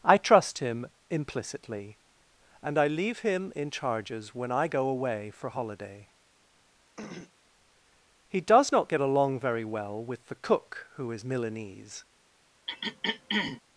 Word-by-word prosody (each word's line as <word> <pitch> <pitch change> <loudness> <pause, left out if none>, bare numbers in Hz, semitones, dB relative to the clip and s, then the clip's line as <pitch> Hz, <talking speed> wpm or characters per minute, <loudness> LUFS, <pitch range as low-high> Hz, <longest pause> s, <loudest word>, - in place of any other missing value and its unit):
I - - +10
trust 205 -3 +6
him 120 -2 -4 0.2
implicitly, 115 - -6 0.7
and 150 +1 -3
I 145 -1 +6
leave 185 +10 -1
him 195 -3 -1
in 145 0 -5
charges 110 -5 -5
when 125 0 -6
I 140 +6 +2
go 135 -5 0
away 125 -6 -2
for - - -9
holiday. 105 -4 -9 2.2
He 190 - -1
does 235 - +8
not 260 -4 +4
get 155 -3 +1
along 135 -1 +3
very 115 -3 -1
well 110 0 -6
with 120 0 -10
the - - -10
cook - - -1
who 125 -4 -6
is 115 0 -9
Milanese. 110 -6 -7
125 Hz, 125 wpm, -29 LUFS, 110-150 Hz, 2.2 s, I